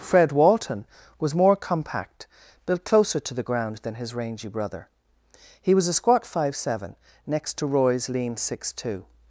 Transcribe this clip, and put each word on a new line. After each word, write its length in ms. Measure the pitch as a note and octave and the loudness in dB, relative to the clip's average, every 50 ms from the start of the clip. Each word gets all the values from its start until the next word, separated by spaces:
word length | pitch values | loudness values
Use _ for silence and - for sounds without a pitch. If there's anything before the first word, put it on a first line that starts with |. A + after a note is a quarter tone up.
Fred 300 | - - - F3+ E3 D3 | -2 4 6 6 6 6
Walton 540 | C#3+ C#3+ D3+ F3+ A3 A3 - - B2+ G2+ - _ _ - - - _ _ | 4 4 6 6 6 4 -2 -6 -8 -8 -8 _ _ -20 -20 -20 _ _
was 140 | D#3+ D3 D3 | -6 -2 0
more 220 | F3 F#3 G3 G3+ | 4 4 4 4
compact, 720 | G3 - - F3+ D#3+ D3+ - - A2 F2+ _ _ _ - _ _ _ - - _ _ _ | 2 0 -4 -4 -4 -4 -4 -6 -6 -6 _ _ _ -20 _ _ _ -20 -20 _ _ _
built 180 | - F3+ F3 _ | -4 -4 -4 _
closer 360 | - A3+ G#3+ G#3+ - - D3+ | 4 4 4 4 4 0 -4
to 140 | - - B2+ | -4 -4 -6
the 100 | B2 A#2 | -6 -4
ground 360 | - B2 A#2+ A2+ A2 A2 G#2+ - | -2 -2 -2 -2 -4 -6 -8 -10
than 120 | A#2 A2 | -10 -8
his 180 | A#2 B2 A2+ A#2+ | -8 -10 -8 -6
rangy 360 | A#2+ A#2 A2+ A2+ G#2 - G#2 | -6 -6 -6 -8 -10 -10 -8
brother; 400 | G#2+ A2 G#2 G2 - E2+ - _ _ _ _ _ _ _ _ _ _ - - - - _ | -6 -4 -4 -4 -6 -10 -14 _ _ _ _ _ _ _ _ _ _ -20 -20 -20 -20 _
he 120 | _ F#3 F#3+ | _ 2 4
was 140 | F#3+ F3 | 4 4
a 60 | F3 E3 | 2 -2
squat 320 | - - A#3 B3 A#3 - | 0 4 4 2 2 2
five 300 | - - E3+ D3+ C#3+ C#3 | -4 -2 -2 -2 -2 -2
seven, 400 | - - D3 A#2 G#2 G2+ F2 - _ _ _ _ _ _ | -4 -4 -4 -4 -4 -6 -12 -14 _ _ _ _ _ _
next 320 | - D3 D#3 - - - - | -6 -6 -4 -4 -6 -6 -4
to 60 | D#3 | -4
Roy's 440 | C#3 C#3 C#3 C3 B2+ B2 B2+ - - | 0 2 4 4 4 2 0 -4 -4
lean 260 | B2 B2+ B2 A#2+ A#2 | -4 -4 -4 -4 -4
six 380 | A2 - - B2 - - - - | -4 -4 -6 -6 -6 -8 -10 -10
two. 320 | - - A#2+ G#2 F#2 E2+ _ _ _ _ _ | -6 -6 -6 -6 -6 -10 _ _ _ _ _